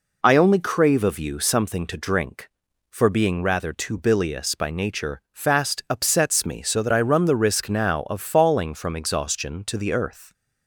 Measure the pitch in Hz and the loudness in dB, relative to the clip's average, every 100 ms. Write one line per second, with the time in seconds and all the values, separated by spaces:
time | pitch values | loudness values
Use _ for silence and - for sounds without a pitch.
0 | _ _ 120 139 185 196 - - 156 139 | _ _ 4 6 6 4 0 2 4 4
1 | 101 80 76 71 - 120 107 92 82 82 | 2 -2 -6 -2 0 0 0 -4 -6 -8
2 | - 95 71 - - _ _ _ _ - | -2 -2 -2 -10 -20 _ _ _ _ 0
3 | 113 104 104 87 92 92 85 73 - 104 | 2 4 0 0 0 -2 -4 -8 -8 -2
4 | 113 107 85 67 - - 76 82 101 - | 2 2 0 -4 -6 -4 -4 -4 -6 -4
5 | 76 69 _ - 151 143 139 - _ - | -8 -10 _ -6 0 0 0 -8 _ -4
6 | - 175 151 - 85 58 - 110 113 113 | 0 0 2 0 -2 -6 -4 -2 0 2
7 | 117 151 175 127 110 - - 107 107 80 | 2 2 2 4 2 0 -2 -2 0 -2
8 | - 107 - 160 165 139 80 78 87 80 | -4 -8 0 4 4 2 -2 -6 -6 -6
9 | - 78 73 - 73 85 101 110 101 104 | -2 -4 -2 -6 -6 -8 -6 -4 -2 -2
10 | 95 - - _ _ _ | -4 -10 -20 _ _ _